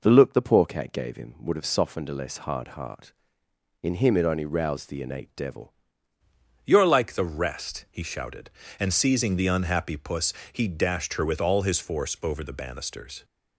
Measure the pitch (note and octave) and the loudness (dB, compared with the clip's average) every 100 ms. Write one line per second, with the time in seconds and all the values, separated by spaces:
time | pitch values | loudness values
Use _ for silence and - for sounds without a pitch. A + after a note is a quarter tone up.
0 | G#2+ B2 C3+ - - G#2+ E2+ D#2+ B1 - | 10 8 8 4 4 4 4 -2 -6 -6
1 | A#1+ B1 A#1 A#1 C2+ D#2 - - F2 - | -8 -8 -14 -10 -6 -4 -2 -2 -2 -4
2 | C#2+ C#2+ C2 - - C2+ A#1 - B1+ G1+ | -8 -8 -8 -10 -6 -6 -8 -12 -12 -12
3 | - _ _ _ _ _ _ _ E2+ F2+ | -20 _ _ _ _ _ _ _ -4 2
4 | B2+ F#2+ E2 D#2 D2+ E2 D#2 C#2 - C#2+ | 4 4 2 0 -2 -2 -2 -4 -8 -10
5 | B1+ C2+ - - C#2 B1 - _ _ _ | -8 -10 -12 -10 -8 -8 -18 _ _ _
6 | _ _ _ _ _ _ - G3 F3+ C#3 | _ _ _ _ _ _ 4 6 6 4
7 | A2+ - F2+ D2+ E2+ - - - - - | 2 -2 -4 -2 -4 -4 -12 -12 -12 -10
8 | E2+ - B1 - - _ - - G2 F2 | -8 -8 -10 -12 -18 _ -20 -4 -2 2
9 | C3+ B2+ A2+ F#2 F#2 F#2 E2+ F2+ - D2 | 2 2 2 2 2 2 0 -2 -2 -10
10 | - E2 - - - - A2 D#2+ F2+ F2+ | -6 -4 -4 -6 -12 -4 -4 0 0 0
11 | - - D#2+ D#2 E2+ G2+ F#2+ F2 - D#2 | -4 -2 -2 0 2 2 2 -2 -2 -6
12 | C#2 - E2 D2+ C#2 C2 C2 B1 - - | -4 -4 -4 -4 -8 -10 -10 -10 -10 -12
13 | A1 - _ _ _ | -16 -18 _ _ _